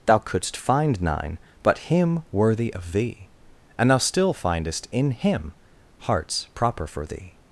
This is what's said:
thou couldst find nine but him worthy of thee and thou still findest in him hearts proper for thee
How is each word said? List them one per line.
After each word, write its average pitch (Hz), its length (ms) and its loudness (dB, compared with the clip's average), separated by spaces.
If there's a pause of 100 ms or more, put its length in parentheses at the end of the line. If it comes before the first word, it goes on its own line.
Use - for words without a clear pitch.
thou 110 140 6
couldst - 380 -4
find 135 440 0
nine 78 380 -2 (240)
but - 160 4
him 170 540 0
worthy 110 420 2
of 87 200 -8
thee 107 380 -4 (480)
and 120 120 6
thou 131 80 6
still 185 360 2
findest 82 580 -2
in 135 200 0
him 113 420 -2 (480)
hearts - 520 -2
proper 117 320 -4
for 76 200 -8
thee - 320 -14 (140)